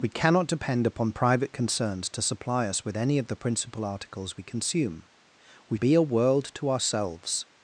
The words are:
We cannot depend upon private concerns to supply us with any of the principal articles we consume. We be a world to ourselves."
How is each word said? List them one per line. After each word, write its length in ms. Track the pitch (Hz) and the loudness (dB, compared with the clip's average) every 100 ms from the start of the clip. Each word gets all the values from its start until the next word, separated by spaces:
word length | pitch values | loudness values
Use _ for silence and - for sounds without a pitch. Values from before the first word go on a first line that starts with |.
We 80 | 127 | -4
cannot 380 | - 165 180 170 | 2 4 4 2
depend 400 | 160 - 123 113 | -4 0 2 0
upon 240 | - 113 | 0 -2
private 420 | - 123 123 131 | 2 4 4 0
concerns 560 | - 117 - 113 92 90 | -2 -2 0 -2 -2 -6
to 140 | - | -4
supply 440 | - 101 - 123 110 | -4 -4 -2 -2 0
us 160 | - | -2
with 140 | 110 104 | -4 -2
any 220 | 123 143 | 0 0
of 80 | 117 | 0
the 80 | |
principal 500 | 123 123 113 - 113 | -4 -2 -2 -4 -6
articles 500 | 104 98 - - 95 | -6 -6 -10 -8 -8
we 60 | - | -10
consume. 680 | 92 117 - 170 123 82 - _ _ _ - - _ | -8 -6 -2 0 -2 -4 -16 _ _ _ -20 -20 _
We 80 | |
be 200 | 110 123 | 0 4
a 80 | 160 | 4
world 480 | 156 113 127 135 - - | 4 4 4 2 0 -6
to 120 | 143 | -2
ourselves." 800 | 131 - 110 98 85 - - - _ | 0 0 0 -2 -4 -6 -6 -8 _